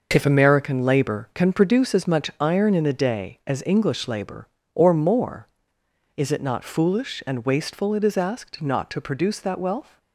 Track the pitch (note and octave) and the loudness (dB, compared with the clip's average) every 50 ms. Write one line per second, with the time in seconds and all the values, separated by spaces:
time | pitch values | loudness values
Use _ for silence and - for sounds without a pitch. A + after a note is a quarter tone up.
0 | _ _ - D3+ - D3 C#3+ C#3 C#3 C#3 C#3+ C#3+ C3+ - C3+ B2+ B2 B2+ C3 C#3 | _ _ 0 2 4 4 4 6 6 6 6 4 2 -2 -4 -2 0 2 2 2
1 | C3 - G#2+ G#2 A2 _ _ - F3+ F#3 F#3 - G3+ F3 A#3+ B3+ C4 - - F#3+ | 2 0 -4 -6 -8 _ _ 0 0 0 4 4 4 4 4 2 2 2 0 -2
2 | - F#3 E3 D#3 - - - _ D3 D#3 E3+ F#3+ G#3 G#3+ G3 E3+ D#3 D3 C3+ - | 0 0 -2 -2 -2 -6 -6 _ -2 0 2 2 2 2 2 2 0 0 0 0
3 | C#3 B2+ A2+ G#2 F#2+ F2 - _ _ - C#3 C3 - D#3 F#3 A3 G#3+ E3+ B2 - | -2 -2 -2 -4 -8 -10 -14 _ _ -6 -6 -4 -2 0 0 2 2 0 -2 -4
4 | - - A#2 G#2+ G2 - - - - _ _ _ _ _ _ - E3 F3+ E3+ D#3 | -6 -6 -6 -6 -6 -8 -12 -16 -16 _ _ _ _ _ _ 4 4 6 6 4
5 | D3+ E3+ A3 B3+ D#3 - - - - _ _ _ _ _ _ _ _ _ _ _ | 2 2 0 0 -2 -4 -8 -14 -18 _ _ _ _ _ _ _ _ _ _ _
6 | _ _ _ - D3 C3 D3 - C#3 C3+ A#2+ G2+ - - - D#3+ D#3+ F3 F#3+ A3 | _ _ _ -6 -2 -2 -2 -4 -2 -4 -4 -4 -6 -6 -2 0 0 2 0 -2
7 | C4+ - - - - - C3+ B2 A2+ C3 C3+ D3 - - - - G3+ G3+ G#3+ G#3 | -4 -6 -12 -10 -8 -6 -6 -4 -2 0 -2 -2 -2 -6 -8 -4 -4 -2 -2 0
8 | G3+ G#3 G3+ F#3+ F3+ F3+ A#3 - - _ - - E3 C#3 C3 G#2 E2+ - - - | 0 0 0 0 -2 -2 -6 -8 -12 _ -12 -8 -4 -2 -2 -2 -4 -4 -10 -10
9 | - - C#3+ B2 E3+ G3+ G#3 - - F#3+ F#3 F3 F#3 F3+ G3 A#3+ - _ _ _ | -6 -6 -4 -2 -2 -2 -2 -4 -6 -6 -6 -4 -4 -4 -4 -6 -8 _ _ _
10 | _ _ | _ _